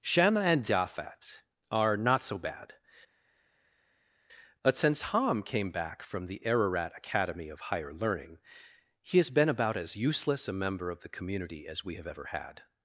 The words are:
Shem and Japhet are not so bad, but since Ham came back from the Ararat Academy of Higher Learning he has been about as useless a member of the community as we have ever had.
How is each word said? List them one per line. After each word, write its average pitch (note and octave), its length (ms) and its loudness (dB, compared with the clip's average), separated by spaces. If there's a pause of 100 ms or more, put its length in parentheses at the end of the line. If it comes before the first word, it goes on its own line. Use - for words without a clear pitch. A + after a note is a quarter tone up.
Shem G3 340 4
and E3+ 300 4
Japhet - 760 -2 (280)
are A2 260 4
not B2 280 2
so G2 160 -4
bad, E2 340 -8 (1900)
but C3+ 140 4
since - 340 2
Ham G#3 320 0
came G2 280 -2
back E2+ 320 -6
from F2+ 240 -6
the F#2+ 200 -8
Ararat F#2+ 500 2
Academy F2 520 -2
of D2+ 140 -12
Higher D2+ 300 -4
Learning E2 460 -4 (640)
he - 160 2
has E3 120 4
been D3 180 4
about A2+ 280 0
as E2+ 200 -6
useless C#3 520 0
a G2+ 40 -4
member F#2+ 380 -2
of E2+ 120 -10
the - 60 -16
community F2 600 -6
as D#2 160 -6
we F2 100 -6
have D#2+ 140 -10
ever D2 240 -10
had. - 300 -10 (220)